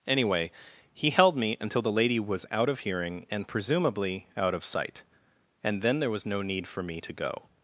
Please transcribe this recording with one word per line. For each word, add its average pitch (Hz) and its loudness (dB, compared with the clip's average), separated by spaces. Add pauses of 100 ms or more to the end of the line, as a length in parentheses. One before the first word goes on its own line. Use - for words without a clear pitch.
Anyway, 101 2 (420)
he 151 0
held 185 6
me 113 0
until 113 0
the 107 0
lady 117 4
was 101 -2
out 113 2
of 135 -4
hearing 87 -4
and 104 -4
presumably 104 0
out 92 2
of 85 -4
sight. - -6 (600)
And 104 -2
then 123 2
there 143 0
was 107 -4
no 101 -2
need 95 -4
for - -6
me 82 -6
to - -12
go. - -6 (140)